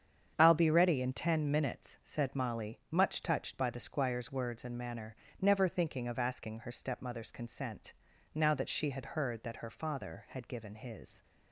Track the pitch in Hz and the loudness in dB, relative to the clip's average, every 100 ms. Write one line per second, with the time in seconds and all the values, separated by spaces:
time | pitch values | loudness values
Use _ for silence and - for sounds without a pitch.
0 | _ _ _ - 165 160 160 160 185 139 | _ _ _ 6 8 8 6 6 4 4
1 | 127 - 175 160 147 147 139 76 - - | 0 0 0 2 2 2 0 -4 -12 -14
2 | - - 135 139 123 117 107 - _ 165 | -6 -2 -2 0 -2 -2 -6 -8 _ 2
3 | 190 - - 147 - - 127 120 - - | 2 2 0 0 -2 -2 -2 0 -2 0
4 | 131 123 123 135 123 117 123 120 120 117 | 0 0 -4 -4 -4 -4 -6 -6 -6 -6
5 | 110 - - - 190 196 185 - 165 131 | -8 -12 -20 0 2 4 4 2 0 0
6 | 120 120 123 - 110 113 120 - - 123 | -2 0 -2 -2 -6 -8 -6 -4 -4 -4
7 | 123 120 110 - 120 - 127 104 - - | -4 -4 -6 -6 -6 -4 -4 -6 -10 -14
8 | _ _ _ 156 156 143 123 - 147 127 | _ _ _ 0 2 2 0 0 -2 -2
9 | - - 131 117 120 117 113 - 156 139 | -6 -2 -2 -2 -6 -8 -10 -6 -4 -4
10 | 92 90 - - - 120 107 107 123 98 | -6 -8 -10 -10 -6 -8 -8 -10 -8 -8
11 | 67 - _ _ _ | -10 -12 _ _ _